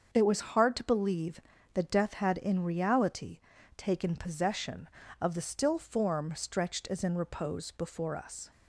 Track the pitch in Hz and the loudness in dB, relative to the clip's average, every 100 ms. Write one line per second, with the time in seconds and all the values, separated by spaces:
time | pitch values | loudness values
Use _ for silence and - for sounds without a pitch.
0 | _ 226 208 202 - 226 240 247 - 226 | _ 4 4 4 0 4 4 2 0 2
1 | 196 175 165 - - - _ - 170 202 | 2 0 -4 -8 -20 -20 _ -2 2 2
2 | 208 - 196 185 202 185 175 170 190 254 | 2 0 0 2 0 0 0 0 4 4
3 | 196 - - 170 _ - - - - 180 | 4 -2 -12 -14 _ -20 -20 -6 -2 0
4 | 175 170 185 156 180 214 - - - - | 0 -2 -6 0 0 0 -8 -10 -14 -20
5 | - - 175 170 - - 285 320 - 226 | -20 -4 -2 -2 -6 0 2 2 -2 0
6 | 208 156 156 156 - 190 175 - - 190 | 0 0 -4 -6 -4 -2 -2 -4 -6 -2
7 | 185 175 165 - 151 - - - 165 - | 0 0 -4 -4 -4 -6 -8 -8 -8 -4
8 | 165 147 - - - _ | -6 -6 -10 -16 -16 _